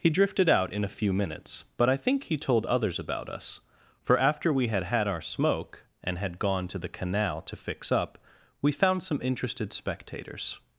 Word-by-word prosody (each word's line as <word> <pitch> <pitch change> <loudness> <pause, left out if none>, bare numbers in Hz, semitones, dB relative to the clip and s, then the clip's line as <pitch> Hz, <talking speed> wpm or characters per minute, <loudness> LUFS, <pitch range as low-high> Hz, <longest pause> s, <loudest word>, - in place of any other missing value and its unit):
He 165 - +6
drifted 190 +1 +4
out 95 - +4
in 105 0 -1
a 100 - -1
few 100 -1 -1
minutes, 100 +1 -2
but 120 - +5
I 130 - +5
think 265 - +1
he 160 - -1
told 125 -6 +2
others 110 -8 +1
about - - -5
us, - - -5 0.4
for - - +5
after 155 +2 +3
we 130 -4 +2
had 105 -4 +1
had 105 +4 +1
our 100 - -1
smoke, - - -1 0.2
and 90 0 -2
had 90 -2 -4
gone 95 -2 0
to 95 - -3
the 90 0 -6
canal 90 -3 -1
to - - -6
fix - - -3
up, - - +1 0.4
we 145 +1 +4
found 185 +4 +3
some 155 -7 -1
interested 130 -1 -2
spectators. - - -5
115 Hz, 200 wpm, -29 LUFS, 95-150 Hz, 0.4 s, He